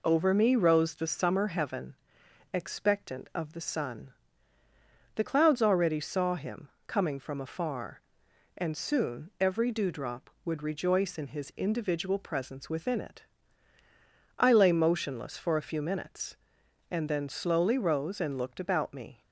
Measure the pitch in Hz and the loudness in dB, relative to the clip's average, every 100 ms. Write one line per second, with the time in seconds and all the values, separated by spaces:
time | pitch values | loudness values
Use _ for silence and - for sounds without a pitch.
0 | - 165 185 196 233 254 175 165 165 - | 2 2 4 4 4 4 6 4 2 -2
1 | 165 - 175 190 202 170 143 127 131 - | -6 -2 0 0 0 -2 -4 -6 -10 -16
2 | _ _ _ _ _ 185 - - 208 202 | _ _ _ _ _ -8 -6 -2 0 0
3 | - 131 - - 151 165 - 165 139 117 | -4 -10 -8 -8 -6 -8 -6 -4 -4 -8
4 | 135 _ _ _ _ _ _ _ _ _ | -14 _ _ _ _ _ _ _ _ _
5 | _ - 220 277 320 262 214 185 170 156 | _ -6 0 6 6 6 4 4 4 0
6 | - 190 180 175 131 107 - _ - 214 | -2 0 0 -2 -6 -10 -16 _ -4 0
7 | 175 139 - 143 135 - 165 131 107 - | 0 -2 -6 -6 -6 -4 -4 -4 -8 -12
8 | _ _ _ _ _ - 170 151 - 294 | _ _ _ _ _ -6 -4 -4 0 0
9 | 147 120 151 _ 190 190 240 220 190 151 | 0 -4 -12 _ 0 2 -2 0 -2 0
10 | 131 123 - _ - 156 151 151 180 185 | -4 -4 -12 _ -6 -4 -4 -2 2 2
11 | 190 - 139 147 139 - 190 220 208 170 | 0 -6 -8 -8 -8 -4 -2 -2 -2 -4
12 | 185 190 - 143 127 135 - 160 247 240 | -2 -4 -2 -6 -6 -12 -6 -4 -2 -4
13 | 107 - _ _ _ _ _ _ _ _ | -6 -14 _ _ _ _ _ _ _ _
14 | _ _ _ - 254 226 190 170 160 170 | _ _ _ 2 6 8 8 6 4 2
15 | - 123 113 - - 156 - 156 151 185 | -4 -8 -10 -6 -2 -2 -2 -4 -2 -4
16 | - - - - _ _ _ _ _ 170 | -6 -12 -12 -12 _ _ _ _ _ -4
17 | 151 147 143 - 170 165 180 262 190 143 | -2 -2 -2 -6 0 2 2 2 2 0
18 | 151 202 156 135 127 - 180 175 135 139 | -2 -4 -4 -2 -4 -4 0 0 0 -6
19 | 117 127 _ | -12 -16 _